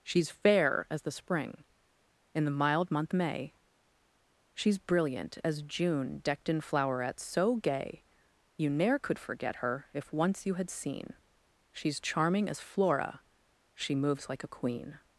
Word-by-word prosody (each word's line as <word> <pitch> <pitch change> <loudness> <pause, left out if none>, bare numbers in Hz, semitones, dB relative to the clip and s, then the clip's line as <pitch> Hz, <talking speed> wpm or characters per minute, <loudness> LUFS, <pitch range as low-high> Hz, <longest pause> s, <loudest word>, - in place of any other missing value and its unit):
She's 175 -4 +2
fair 195 -9 +5
as 155 -2 -4
the 155 - -3
Spring - - -4 0.7
in 155 -1 +2
the 145 - +1
mild 150 +5 +3
month 155 +2 -1
May, 180 -2 0 1.0
She's 210 -3 +3
brilliant 165 -8 0
as 155 -2 0
June 150 -2 -1
decked 145 +2 -1
in 160 -1 +2
flowerets 135 -4 0
so 210 +8 +2
gay; 140 -12 -2 0.5
You 150 -2 +1
ne'er 185 - +4
could - - -2
forget - - -5
her 125 +3 -3
if 145 - -7
once 175 +6 +1
you 190 -2 0
had 185 -1 -3
seen, 140 -2 -6 0.6
She's 150 -3 -2
charming 185 +6 +2
as - - -6
Flora, 190 -3 +1 0.5
she 145 - -2
moves 145 0 0
like 130 +1 -6
a - - -7
Queen. 120 -2 -6
155 Hz, 150 wpm, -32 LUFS, 145-175 Hz, 1.0 s, fair